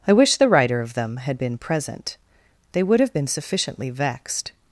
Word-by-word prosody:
I 200 - +7
wish 270 +5 +7
the 270 -1 +5
writer 125 - +4
of 115 0 -9
them 120 -1 -5
had 130 0 -6
been 125 -2 -4
present: 155 +2 -5 0.5
they 180 +1 +1
would 225 +5 +4
have 265 -5 +2
been 150 -4 -2
sufficiently 145 -2 -3
vexed. 135 0 -4
140 Hz, 190 wpm, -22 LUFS, 125-190 Hz, 0.5 s, I